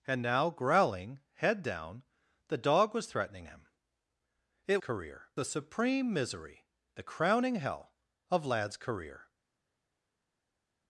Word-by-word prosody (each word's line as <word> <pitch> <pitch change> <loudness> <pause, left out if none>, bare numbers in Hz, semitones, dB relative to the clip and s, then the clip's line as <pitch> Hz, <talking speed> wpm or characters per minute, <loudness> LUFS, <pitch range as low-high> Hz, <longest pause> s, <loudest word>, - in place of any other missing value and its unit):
And 130 -2 0
now, 125 +7 +3
growling, 135 - +2
head 205 +5 +2
down, 110 - -7 0.4
the - - -2
dog 210 +10 +5
was 230 -1 -2
threatening 95 - -5
him. 80 - -20 1.0
It 195 0 +3
career 120 - -6
the - - -2
supreme 235 - 0
misery, 130 - -5 0.3
the - - -12
crowning 235 +9 +2
hell, - - -5 0.4
of 180 -4 +2
Lad's 110 -5 -1
career. - - -8
150 Hz, 115 wpm, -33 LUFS, -, 1.0 s, dog